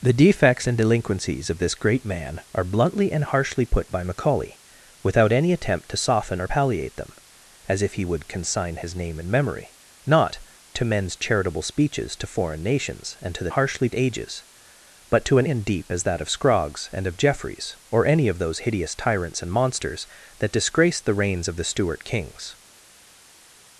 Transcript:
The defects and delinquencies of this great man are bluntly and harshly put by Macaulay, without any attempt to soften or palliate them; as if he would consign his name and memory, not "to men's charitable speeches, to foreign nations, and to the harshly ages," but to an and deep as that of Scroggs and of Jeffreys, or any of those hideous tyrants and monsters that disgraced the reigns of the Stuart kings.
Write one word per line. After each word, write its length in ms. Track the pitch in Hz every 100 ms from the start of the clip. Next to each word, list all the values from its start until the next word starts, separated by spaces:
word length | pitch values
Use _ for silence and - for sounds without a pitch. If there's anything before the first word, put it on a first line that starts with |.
The 100 | 123
defects 520 | 120 175 - 135 123
and 100 | -
delinquencies 760 | 117 110 117 113 95 - 67 -
of 80 | 85
this 160 | 87
great 280 | - 107 127
man 380 | 110 90 69 85 -
are 80 | -
bluntly 480 | 90 101 156 208 196
and 120 | 156
harshly 440 | 143 135 135 - 120
put 240 | - -
by 120 | 90
Macaulay, 560 | 90 - 156 117 55 - - - - -
without 280 | 98 117 107
any 220 | 120 170
attempt 360 | 175 - 87 -
to 80 | -
soften 440 | - 110 - 92
or 60 |
palliate 520 | 92 147 135 95 65 -
them; 180 | - - - - - - -
as 140 | 98
if 120 | 101
he 100 | -
would 240 | 90 82 -
consign 480 | 95 85 - 87 82
his 180 | 87
name 240 | 90 85 78
and 100 | 85
memory, 460 | 120 131 69 - - - - -
not 320 | 156 101 - - - -
"to 100 | -
men's 320 | 117 107 92 -
charitable 460 | - 107 90 80
speeches, 540 | - - 147 - - -
to 100 | -
foreign 340 | - 87 78
nations, 560 | 92 139 - 50 - -
and 140 | 92
to 80 | 87
the 80 | 90
harshly 440 | 139 135 - 123 117
ages," 480 | 127 113 110 - - - - - - - -
but 140 | 117
to 140 | - 131
an 80 | 135
and 160 | 123
deep 240 | 104 92 -
as 140 | 87
that 180 | 98 85
of 80 | -
Scroggs 600 | - 139 104 76 71 -
and 160 | 90 92
of 100 | 87
Jeffreys, 600 | 139 - 60 - - - -
or 120 | 113
any 220 | 110 160 120
of 120 | 87
those 280 | 82 80 -
hideous 300 | 107 80 -
tyrants 440 | 123 101 85 -
and 120 | 87
monsters 520 | 104 131 - - - - - - -
that 120 | 107
disgraced 540 | - - - 170 -
the 100 | -
reigns 320 | 101 101 90 85
of 80 |
the 80 | 87
Stuart 400 | 82 - 90 73
kings. 540 | - 117 69 - - - - - - - - - - - - - -